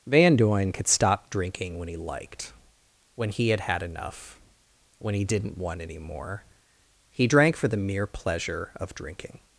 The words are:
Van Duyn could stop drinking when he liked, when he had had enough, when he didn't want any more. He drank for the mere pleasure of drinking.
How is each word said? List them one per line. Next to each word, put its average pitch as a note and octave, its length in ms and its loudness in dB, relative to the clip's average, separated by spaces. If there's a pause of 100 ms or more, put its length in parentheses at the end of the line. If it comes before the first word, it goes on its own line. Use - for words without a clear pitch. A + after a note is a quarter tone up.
Van D#3 280 8
Duyn G#2 380 4
could - 140 -4
stop - 420 2
drinking F2+ 480 -6
when F2 100 -8
he E2 80 -8
liked, D#2+ 580 -10 (640)
when A2+ 140 -2
he A2+ 200 0
had A2 100 4
had F2+ 240 -2
enough, - 560 -12 (580)
when G#2+ 160 -4
he G2+ 100 0
didn't G#2 340 -2
want E2+ 240 -6
any E2 180 -12
more. D#2+ 460 -10 (680)
He - 160 2
drank D3 300 6
for C#3+ 100 0
the A2 100 0
mere G2 300 -2
pleasure E2+ 680 -6
of - 180 -10
drinking. - 440 -14 (180)